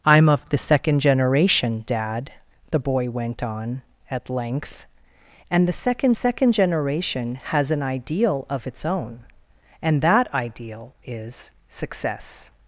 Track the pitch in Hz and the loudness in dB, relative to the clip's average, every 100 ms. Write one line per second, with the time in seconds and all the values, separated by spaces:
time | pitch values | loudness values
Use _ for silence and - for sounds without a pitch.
0 | 156 151 156 147 - 131 - 147 - 147 | 6 6 8 4 2 -2 2 2 4 2
1 | 143 131 127 139 190 - 120 110 110 113 | 4 4 4 4 4 2 0 -4 -4 -4
2 | 110 113 135 - _ _ _ 151 131 131 | -2 -6 -8 -18 _ _ _ -2 0 -2
3 | 123 120 117 117 117 107 113 127 _ _ | -2 -4 -4 -4 -6 -6 -6 -8 _ _
4 | _ 127 - 127 120 135 - - - _ | _ -8 -4 -4 -2 -4 -6 -18 -20 _
5 | _ _ _ - _ 175 175 - 247 247 | _ _ _ -20 _ 2 2 0 -2 0
6 | 262 233 247 - 247 220 180 165 139 151 | 2 2 0 2 2 4 2 2 0 -2
7 | - 131 120 127 - 151 139 147 135 131 | -2 -4 -6 -8 -2 0 2 0 -2 -4
8 | - 165 220 139 - 139 131 - 156 185 | -4 0 0 0 -4 -6 -6 -6 -4 -4
9 | 120 117 - - _ _ _ _ 160 151 | -6 -12 -18 -20 _ _ _ _ 0 2
10 | 156 214 247 135 120 110 117 110 120 _ | 4 4 2 -4 -6 -10 -12 -12 -16 _
11 | - 117 110 123 - _ _ - 143 - | -10 -10 -10 -12 -14 _ _ -10 -8 -4
12 | 123 104 - - - _ | -6 -6 -8 -10 -14 _